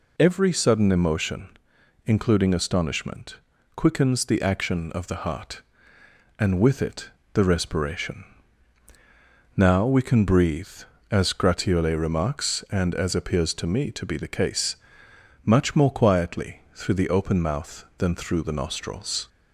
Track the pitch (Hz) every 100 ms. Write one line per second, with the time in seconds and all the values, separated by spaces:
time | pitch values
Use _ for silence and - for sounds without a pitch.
0 | _ - 160 180 190 160 - 110 104 90
1 | 85 80 - - - _ _ _ _ _
2 | - 107 - 104 95 87 - 92 80 -
3 | - - - - _ _ _ - 160 -
4 | 135 123 - 117 95 95 - 87 82 87
5 | 87 92 85 69 - - _ _ _ _
6 | - _ _ - 104 90 120 135 71 -
7 | - _ _ - 92 85 - 82 71 -
8 | - 69 - _ _ _ _ _ - _
9 | _ _ _ _ _ - 92 92 117 135
10 | - 117 95 92 87 78 98 - - _
11 | _ 101 90 - 92 87 - 87 80 80
12 | 80 80 101 - - - - 101 90 82
13 | 90 87 - 90 82 - 85 107 147 -
14 | 90 82 - - 92 - - - _ -
15 | - - _ _ - 120 - 160 139 -
16 | 110 92 85 - - - _ - - 92
17 | - 95 - 95 82 73 - - - _
18 | 92 82 - 87 78 73 65 - - 50
19 | - - - _ _